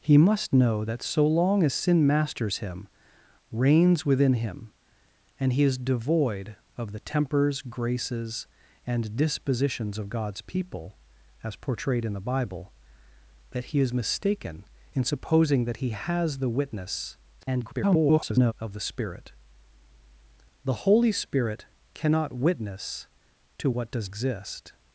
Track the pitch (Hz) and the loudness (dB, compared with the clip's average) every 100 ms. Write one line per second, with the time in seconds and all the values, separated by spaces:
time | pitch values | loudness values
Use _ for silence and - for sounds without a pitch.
0 | - 147 175 214 - 131 123 107 107 117 | 8 8 8 4 2 4 4 2 -2 -6
1 | - - 151 160 180 202 156 - - 175 | -4 2 2 4 2 4 2 0 2 4
2 | 143 151 156 - 107 - 98 90 104 _ | 4 2 0 -2 -4 -4 -6 -8 -14 _
3 | _ _ _ _ _ 113 135 156 180 170 | _ _ _ _ _ 0 4 6 6 4
4 | 147 131 135 123 113 87 113 _ _ _ | 2 4 4 2 -2 -6 -14 _ _ _
5 | _ _ _ _ 131 127 143 131 123 123 | _ _ _ _ 0 2 2 0 -2 -2
6 | 117 165 135 98 98 104 _ - 107 104 | 0 0 0 -4 -10 -16 _ -10 -8 -8
7 | - 151 143 143 143 139 123 120 120 123 | -4 -4 0 2 0 -2 -8 -4 -2 -2
8 | - 117 117 110 - _ _ _ - 120 | -4 -6 -6 -10 -14 _ _ _ -4 -2
9 | 110 113 151 - - 120 139 - 104 104 | -2 -2 -2 -2 -4 0 -2 -2 -6 -6
10 | 101 117 107 101 - 185 180 90 82 - | -6 -6 -6 -8 -8 -6 -6 -10 -12 -16
11 | _ _ _ _ 113 - - 120 - 123 | _ _ _ _ -10 -8 -6 -4 -2 -2
12 | 113 98 104 131 113 90 95 - - - | -2 -4 -4 -2 -2 -6 -12 -20 -20 -20
13 | - - - - - 123 - 143 131 123 | -20 -20 -20 -20 -8 -8 -2 0 0 0
14 | 110 - 196 208 - 80 - - - 135 | -4 -2 -2 -2 -6 -12 -16 -20 -6 -4
15 | 127 143 - 160 156 135 120 117 127 107 | -2 -4 2 2 4 2 0 -4 -6 -6
16 | - 175 165 135 127 117 139 104 92 - | -4 -2 -2 -2 -2 -2 -4 -6 -8 -10
17 | - - - - - 127 120 - 196 165 | -10 -16 -20 -12 -4 -4 -2 -2 2 4
18 | 151 156 - 120 120 - 110 104 - - | 4 4 4 2 2 0 -8 -8 -8 -6
19 | 104 87 - - _ - _ _ _ - | -6 -6 -16 -20 _ -20 _ _ _ -20
20 | - - _ _ _ _ 131 120 - 226 | -20 -20 _ _ _ _ -4 -2 4 6
21 | 233 - - 139 117 107 - _ _ - | 4 0 -2 -2 -2 -4 -12 _ _ -2
22 | 156 156 151 123 147 151 104 95 - - | 0 2 0 0 0 0 -6 -8 -12 -12
23 | - _ _ _ _ - 139 120 117 120 | -16 _ _ _ _ -4 -2 -2 -4 -6
24 | 98 101 131 98 92 - - _ _ | -6 -4 -4 -4 -10 -16 -18 _ _